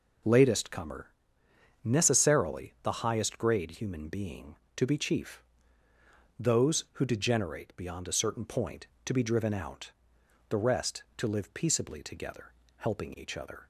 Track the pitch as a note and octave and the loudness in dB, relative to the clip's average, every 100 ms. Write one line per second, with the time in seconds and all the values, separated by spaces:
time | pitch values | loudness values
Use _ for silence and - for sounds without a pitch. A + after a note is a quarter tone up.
0 | _ _ G#2+ A#2+ C3+ G2+ - - D#2+ C2 | _ _ 4 8 8 4 -4 -10 -8 -10
1 | - _ _ _ _ _ _ _ A2+ C#3 | -14 _ _ _ _ _ _ _ 0 4
2 | F3+ - - D3 E2+ C2+ - _ G#2+ - | 6 6 6 6 2 -4 -12 _ -4 -2
3 | A#2 A2+ G2+ - A2+ A2 E2 - G#2+ D#2+ | 0 0 -2 0 2 2 -2 -6 -6 -6
4 | D#2 F#2 F#2+ D#2 C#2+ D#2 _ - B2+ D3 | -8 -6 -6 -10 -16 -20 _ -4 0 0
5 | - D#3+ - - _ _ _ _ _ _ | 0 -2 -4 -18 _ _ _ _ _ _
6 | _ - _ - A#2 A#2 C#3 D#3+ - - | _ -20 _ -2 4 6 4 2 -6 -4
7 | C3 A2 G#2+ A2+ F2+ C#2 - - F2 F2 | -2 0 2 0 0 -8 -12 -10 -8 -8
8 | F2+ - A2 A2 G#2 - F2+ - - _ | -4 0 -2 -4 -6 -4 -4 -8 -18 _
9 | - C3 A#2+ A2+ G#2+ G2+ D2 A#1+ - _ | -2 0 2 2 0 -2 -6 -12 -18 _
10 | _ _ _ _ _ G#2+ A#2+ G#2 - - | _ _ _ _ _ 0 2 2 -2 -8
11 | - - A#2 G#2 - - E3 - - D2+ | -16 -4 -2 -2 -4 -4 0 0 -2 -10
12 | - D#2 - - - _ _ _ A#2 G#2 | -14 -10 -10 -12 -20 _ _ _ -4 -2
13 | D2+ C#2 C#2 - C2+ - | -6 -10 -12 -12 -12 -14